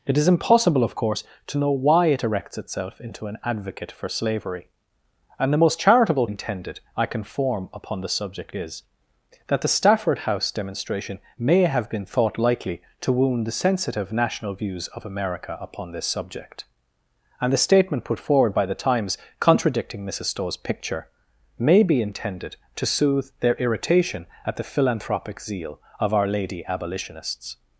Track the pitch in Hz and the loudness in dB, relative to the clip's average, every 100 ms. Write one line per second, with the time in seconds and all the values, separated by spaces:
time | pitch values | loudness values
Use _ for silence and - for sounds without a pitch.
0 | - 139 151 175 - 226 - 135 117 - | 0 2 4 4 6 4 6 4 2 0
1 | 110 107 - - - 143 143 135 135 165 | -2 -2 -8 -20 -6 -2 0 2 4 6
2 | 170 135 113 104 - - - - 95 - | 4 2 2 -2 -4 -10 -6 -6 -6 -8
3 | 117 - 104 107 120 113 98 - - - | -14 -8 -8 -6 -4 -4 -6 -8 -12 -8
4 | 95 - 113 110 98 90 - _ _ _ | -6 -2 -2 -2 -4 -8 -10 _ _ _
5 | _ _ _ - 139 151 160 - - 240 | _ _ _ -4 0 4 4 6 6 6
6 | 220 135 113 104 - 95 90 - _ - | 6 2 0 -4 -6 -6 -8 -12 _ -4
7 | 117 113 104 - 135 107 92 - - 98 | -2 -2 -6 -4 -2 -2 -6 -12 -6 -6
8 | 92 - 98 95 - 101 82 - _ _ | -4 -4 -6 -8 -10 -8 -8 -12 _ _
9 | _ _ _ _ - 135 - - 196 220 | _ _ _ _ -2 0 0 4 4 4
10 | - 143 - 101 - - 98 95 - 101 | 2 0 -2 -2 -2 -4 -6 -8 -6 -6
11 | - 95 _ - 120 185 180 131 107 107 | -6 -10 _ -4 4 4 4 0 -2 -6
12 | 95 - 110 - 120 120 98 85 _ _ | -2 2 2 2 2 2 -2 -6 _ _
13 | - 123 135 123 113 - 185 185 - 107 | 0 2 2 2 -2 0 2 2 -2 -4
14 | 95 110 120 - 107 95 104 92 - 98 | -2 -2 -2 -2 -8 -4 -4 -4 -8 -10
15 | 104 98 95 87 - 85 95 - 90 85 | -8 -4 -4 -4 -8 -10 -10 -10 -8 -6
16 | - 101 92 - - - - _ _ _ | -4 -6 -6 -12 -14 -20 -20 _ _ _
17 | _ _ _ _ 127 131 - 196 190 131 | _ _ _ _ 0 0 6 4 4 -2
18 | - 113 - 143 117 101 95 95 135 120 | -2 -4 2 4 4 2 -2 -2 0 0
19 | 101 - - _ - 165 - 120 - 101 | -2 -8 -10 _ 4 4 2 -2 -6 -8
20 | 101 - 87 - 92 - - 107 - 80 | -8 -6 -6 -4 -4 -6 -6 -6 -4 -8
21 | - _ _ _ _ - 123 190 185 139 | -8 _ _ _ _ -2 4 6 6 2
22 | 104 95 104 92 80 - _ - 120 - | 0 -4 -6 -6 -10 -14 _ -6 -2 2
23 | 143 139 - _ 120 120 123 110 - 175 | 2 2 -2 _ 0 0 0 -2 2 2
24 | 175 90 87 - - - 160 - 131 113 | 2 -6 -12 -8 -6 -6 -4 0 0 0
25 | - 104 - 101 - 98 78 76 _ - | -2 -4 -4 -12 -8 -6 -6 -12 _ -4
26 | 107 107 101 104 95 87 85 90 87 92 | 0 2 2 0 -2 -6 -6 -6 -4 -6
27 | - 80 - - - - _ | -8 -10 -10 -10 -12 -16 _